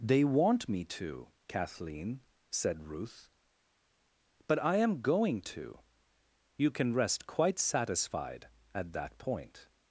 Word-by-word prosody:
"They 130 +5 +6
want 160 - +5
me 95 -7 -2
to, 60 -5 -8 0.2
Kathleen," 90 - -6 0.3
said 75 -1 -1
Ruth; 75 0 -10 1.2
"but 155 - +4
I 175 +6 +3
am 220 -2 +3
going 200 - +3
to. - - -10 0.8
You 150 +2 +4
can 125 -5 0
rest 120 -5 +2
quite 180 +4 +2
satisfied 115 -4 0 0.2
at 85 -3 -6
that - - -7
point." - - -7
130 Hz, 120 wpm, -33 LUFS, -, 1.2 s, They